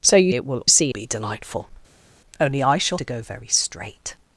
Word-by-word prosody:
So - - +6
you 185 -1 +5
it 125 - -4
will 125 -3 -7
see 145 -7 +6
be 105 +1 -12
delightful. 110 -2 -8 0.7
Only 140 -3 0
I 140 +2 +3
shall 180 -1 -1
to - - -8
go 120 -1 -9
very 115 - -15
straight. - - -2
135 Hz, 195 wpm, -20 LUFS, 115-155 Hz, 0.7 s, So